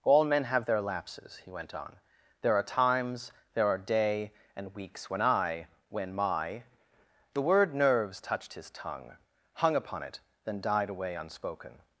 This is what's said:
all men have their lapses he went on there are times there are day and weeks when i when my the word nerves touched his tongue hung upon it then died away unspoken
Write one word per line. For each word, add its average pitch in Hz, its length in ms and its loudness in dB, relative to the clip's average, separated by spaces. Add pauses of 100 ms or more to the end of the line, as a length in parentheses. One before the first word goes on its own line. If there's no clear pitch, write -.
all 147 200 8
men 147 220 2
have 120 200 0
their 110 160 2
lapses - 640 -8
he 92 60 -16
went 85 220 -10
on 78 240 -10 (440)
there 113 140 4
are 101 80 4
times 127 680 0 (220)
there 110 140 4
are 98 100 2
day 107 540 0 (240)
and 98 180 -10
weeks - 360 -12
when 98 120 -2
i 92 460 2 (220)
when 95 240 -4
my 95 500 -2 (720)
the 139 80 -2
word 175 340 4
nerves 123 440 4
touched - 340 -6
his 82 180 -12
tongue 65 460 -10 (360)
hung 160 220 2
upon 95 280 -4
it 65 160 -12 (260)
then 101 160 -4
died 104 280 2
away 92 260 -6
unspoken 80 680 -10 (180)